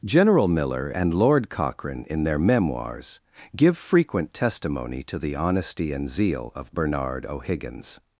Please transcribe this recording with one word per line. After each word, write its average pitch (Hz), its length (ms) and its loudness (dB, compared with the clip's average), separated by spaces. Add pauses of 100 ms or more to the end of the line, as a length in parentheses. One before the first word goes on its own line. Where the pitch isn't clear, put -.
General 151 440 6
Miller 71 420 0
and 87 240 0
Lord 120 340 4
Cochrane, 67 600 -6
in 78 140 0
their 76 160 2
Memoirs, 69 800 0 (360)
give 170 220 4
frequent 131 560 2
testimony 67 720 -4
to - 140 -8
the 73 180 -4
honesty 85 580 -2
and 69 160 -4
zeal 67 460 -2
of 67 180 -12
Bernard 67 520 -2
O'Higgins. 67 760 -8 (180)